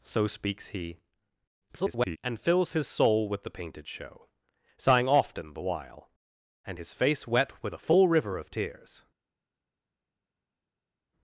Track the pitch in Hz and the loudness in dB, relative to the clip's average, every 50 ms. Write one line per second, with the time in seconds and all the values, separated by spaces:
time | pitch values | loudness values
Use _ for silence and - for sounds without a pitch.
0 | _ - - 113 107 104 - - - 101 98 - - - - 95 87 82 85 _ | _ -2 0 0 0 0 -2 -4 -4 -4 -4 -4 -10 -10 -8 -8 -8 -8 -10 _
1 | _ _ _ _ _ _ _ _ _ _ _ _ _ _ - - 185 208 - 117 | _ _ _ _ _ _ _ _ _ _ _ _ _ _ -6 -4 -4 -4 0 0
2 | 117 95 82 - - 123 120 107 - 170 175 185 180 - - 160 143 - - - | 0 0 -2 -4 -6 -6 -6 -2 0 2 2 2 2 0 -2 -4 -4 -4 2 4
3 | 139 117 110 110 110 101 101 98 - - - - 87 82 76 - 73 - - - | 4 4 4 4 2 -2 -4 -6 -6 -12 -10 -10 -10 -10 -10 -14 -14 -14 -14 -12
4 | - - - - - _ _ _ _ _ _ _ _ _ _ _ - 131 127 123 | -14 -14 -16 -20 -20 _ _ _ _ _ _ _ _ _ _ _ 4 4 6 6
5 | 123 131 139 143 - - - - 80 78 73 80 87 92 87 78 69 64 - - | 6 6 4 4 4 2 -6 -12 -12 -10 -10 -6 -4 -4 -4 -4 -6 -12 -18 -20
6 | - _ _ _ _ _ _ _ _ _ _ _ _ 101 90 82 85 - - - | -20 _ _ _ _ _ _ _ _ _ _ _ _ -12 -10 -10 -10 -12 -4 0
7 | 123 143 151 - - 120 117 120 139 - - - - 104 95 - - - 165 190 | 0 0 0 -2 -4 0 0 0 0 0 -6 -8 -8 -8 -8 -8 0 4 6 6
8 | 190 170 165 156 117 104 95 85 80 - - 120 101 80 - - - - - - | 6 6 4 2 2 0 -6 -6 -8 -6 -4 -4 -4 -4 -6 -14 -18 -18 -18 -18
9 | _ _ _ _ _ _ _ _ _ _ _ _ _ _ _ _ _ _ _ _ | _ _ _ _ _ _ _ _ _ _ _ _ _ _ _ _ _ _ _ _
10 | _ _ _ _ _ _ _ _ _ _ _ _ _ _ _ _ _ _ _ _ | _ _ _ _ _ _ _ _ _ _ _ _ _ _ _ _ _ _ _ _
11 | _ _ _ _ | _ _ _ _